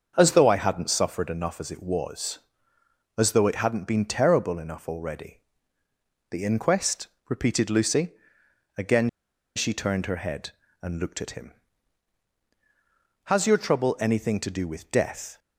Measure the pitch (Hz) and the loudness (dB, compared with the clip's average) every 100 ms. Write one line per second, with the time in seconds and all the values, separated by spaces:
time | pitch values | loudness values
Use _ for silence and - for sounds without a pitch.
0 | _ - 170 175 131 101 101 90 82 - | _ 4 6 8 6 6 2 -2 -4 0
1 | 92 - 85 82 85 - - 90 90 87 | 0 -2 -6 -4 -6 -6 -12 -10 -4 -4
2 | - - - - _ _ _ _ _ _ | -4 -8 -10 -10 _ _ _ _ _ _
3 | _ - 110 117 104 - 117 110 90 110 | _ 0 4 4 4 2 0 -2 -2 -2
4 | 104 - 143 143 98 85 80 80 - 82 | 0 2 4 4 0 -6 -8 -10 -10 -8
5 | 82 73 76 _ _ _ _ _ _ _ | -8 -8 -14 _ _ _ _ _ _ _
6 | _ _ _ 87 101 110 - 190 - - | _ _ _ -6 -2 0 2 0 0 -6
7 | - _ _ 123 123 - 107 107 110 143 | -10 _ _ -2 0 0 2 2 2 0
8 | 175 _ _ _ _ _ _ - 95 120 | -2 _ _ _ _ _ _ -10 0 2
9 | 117 _ _ _ _ - - 107 101 98 | 2 _ _ _ _ -6 -4 -4 -2 -2
10 | 95 92 92 71 - _ _ _ 90 85 | -4 -6 -6 -8 -12 _ _ _ -8 -6
11 | 87 - - - 62 _ _ _ _ _ | -6 -6 -10 -12 -16 _ _ _ _ _
12 | _ _ _ _ _ _ _ _ _ _ | _ _ _ _ _ _ _ _ _ _
13 | _ _ - 196 214 208 - 139 127 - | _ _ -2 0 4 2 2 2 2 2
14 | 110 113 - 104 101 95 87 78 - 123 | 0 2 0 -2 -2 -4 -6 -8 -2 0
15 | - - - - _ | 0 -6 -16 -18 _